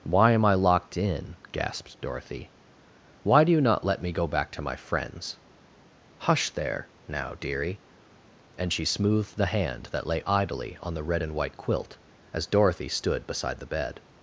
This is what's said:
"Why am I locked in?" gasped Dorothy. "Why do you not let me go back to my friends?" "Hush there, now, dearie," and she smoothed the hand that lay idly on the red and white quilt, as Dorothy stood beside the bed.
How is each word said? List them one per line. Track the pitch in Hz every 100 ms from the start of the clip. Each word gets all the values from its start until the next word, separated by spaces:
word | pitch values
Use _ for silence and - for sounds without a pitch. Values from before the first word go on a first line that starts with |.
"Why | 85 90 113
am | 113
I | 107
locked | 95 92 87 - 87
in?" | 101 76 - 87 -
gasped | - 50 - - -
Dorothy. | 67 64 - - - - - - - - - -
"Why | 98 135
do | 160
you | 165
not | 127 101
let | 92 -
me | 90
go | 85
back | 82 76 73
to | -
my | 71
friends?" | 65 - 78 - - - - - - - - - _ - -
"Hush | - 156 -
there, | - 71 50 - - -
now, | 73 65
dearie," | 62 69 69 78 95 _ - - - - - - -
and | 90
she | -
smoothed | 80 - 104 107 104 -
the | 98
hand | 107 78 57 -
that | 73 -
lay | 82
idly | - 98 95 67 57 -
on | 85
the | 80
red | 78 85
and | 78
white | 76 71 -
quilt, | - 82 - - - _ -
as | - -
Dorothy | 101 101 87 67
stood | - 92 71 -
beside | - 67 65
the |
bed. | - 76 62 - - -